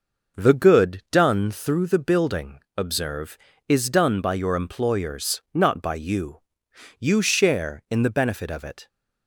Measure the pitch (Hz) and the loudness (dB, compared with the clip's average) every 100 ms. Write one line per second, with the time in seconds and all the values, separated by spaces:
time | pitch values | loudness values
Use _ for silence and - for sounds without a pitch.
0 | _ _ _ - 104 135 190 147 92 95 | _ _ _ 2 4 6 6 6 4 -2
1 | _ 180 160 101 104 - - 156 180 185 | _ 2 2 2 -2 -4 -4 -2 0 -2
2 | 143 175 160 92 69 69 _ - 90 80 | 0 0 0 -4 -8 -18 _ -8 -6 -6
3 | 80 73 78 - _ _ - 139 127 175 | -6 -8 -10 -16 _ _ -2 0 2 2
4 | 160 101 92 95 92 90 87 - 120 110 | 2 0 -2 -2 -2 -2 -4 -2 -2 0
5 | 82 71 - - _ 160 180 - 85 80 | -4 -6 -6 -6 _ 0 0 0 -6 -6
6 | 80 101 76 - _ _ _ - - _ | -4 -4 -4 -12 _ _ _ -20 -20 _
7 | 131 214 - 101 190 117 78 73 _ 113 | 0 0 0 2 2 2 -4 -10 _ 0
8 | 120 110 127 101 90 76 - - - _ | 0 0 -2 -2 -8 -8 -10 -16 -20 _
9 | _ _ | _ _